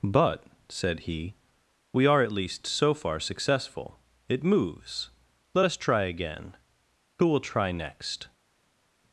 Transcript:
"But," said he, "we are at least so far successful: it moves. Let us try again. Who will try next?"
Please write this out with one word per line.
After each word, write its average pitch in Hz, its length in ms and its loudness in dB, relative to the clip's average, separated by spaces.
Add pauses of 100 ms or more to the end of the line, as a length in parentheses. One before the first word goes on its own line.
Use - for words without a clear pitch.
"But," 104 440 2 (220)
said 85 320 -4
he, 82 360 -6 (580)
"we 131 120 4
are 143 180 6
at 113 100 2
least 98 360 -4
so 147 260 2
far 80 260 -2
successful: - 800 -4 (300)
it 131 140 0
moves. 151 680 0 (460)
Let 185 100 6
us 180 140 0
try 110 260 2
again. 87 540 -6 (640)
Who 175 80 4
will 147 140 2
try 98 300 -2
next?" - 560 -8 (880)